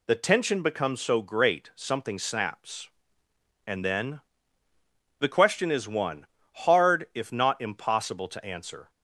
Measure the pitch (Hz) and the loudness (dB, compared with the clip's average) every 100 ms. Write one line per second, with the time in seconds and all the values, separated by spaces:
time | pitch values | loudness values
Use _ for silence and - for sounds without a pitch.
0 | - 113 - 220 240 196 160 - 135 127 | 0 -2 4 4 4 0 0 0 -2 -2
1 | - 120 98 107 123 80 - - - 135 | 0 0 0 2 2 2 -10 -16 -6 -4
2 | 123 98 - 113 92 - - - - _ | -4 -6 -4 -2 -2 -4 -16 -16 -16 _
3 | _ _ _ _ _ _ - 95 92 98 | _ _ _ _ _ _ -8 -4 -2 -2
4 | 127 147 _ _ _ _ _ _ _ _ | -4 -10 _ _ _ _ _ _ _ _
5 | _ _ 139 - 202 - 175 143 104 107 | _ _ -2 4 4 4 -2 -2 -2 -4
6 | 92 76 - _ _ - - 180 180 170 | -2 -4 -14 _ _ -4 4 6 6 2
7 | - 117 110 120 131 - 110 101 - 110 | -4 -8 -6 0 0 0 -8 -6 -2 -2
8 | - 92 92 - 101 87 - 71 - _ | -2 -8 -8 -8 -10 -10 -10 -16 -20 _